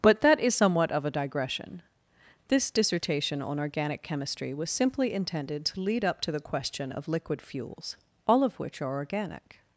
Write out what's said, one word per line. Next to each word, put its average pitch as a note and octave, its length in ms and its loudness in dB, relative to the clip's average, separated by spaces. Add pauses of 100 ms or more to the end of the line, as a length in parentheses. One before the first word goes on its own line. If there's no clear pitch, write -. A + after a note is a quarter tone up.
But G#3+ 200 6
that D4+ 180 6
is B3 160 2
somewhat E3+ 400 4
of D3 120 0
a D3 60 0
digression. C#3+ 720 -4 (640)
This C4 240 2
dissertation D#3 720 0
on D3 180 -4
organic D3 420 -2
chemistry C#3 540 -4
was D#3 160 -4
simply C4 420 0
intended D#3 540 -4
to - 140 -4
lead G#3+ 260 0
up F3 160 -2
to - 100 -4
the D3+ 80 -2
question C3+ 520 -4
of C#3 160 -6
liquid D#3 340 -2
fuels, - 560 -10 (300)
all C4 160 6
of - 160 -2
which - 220 -6
are C3+ 140 -2
organic. D#3 640 -6 (180)